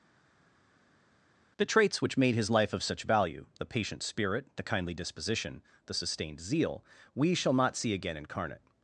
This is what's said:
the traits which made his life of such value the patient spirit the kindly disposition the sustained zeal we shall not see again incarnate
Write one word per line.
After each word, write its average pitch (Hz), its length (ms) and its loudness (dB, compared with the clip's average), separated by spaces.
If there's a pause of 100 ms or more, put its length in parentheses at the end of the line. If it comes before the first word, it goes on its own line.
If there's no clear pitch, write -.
(1600)
the 208 80 2
traits 208 360 4
which - 160 0
made 127 180 6
his 110 160 2
life 110 220 6
of 98 100 -2
such - 220 -4
value 90 400 2 (140)
the 85 60 -4
patient 95 380 -4
spirit 107 420 -4 (120)
the 92 60 -10
kindly 90 300 -2
disposition 85 720 -6 (240)
the 101 60 -10
sustained 80 480 -6
zeal 95 420 -2 (320)
we 160 180 2
shall 160 200 2
not 127 240 2
see 113 160 -2
again 90 240 -4
incarnate 76 480 -8 (200)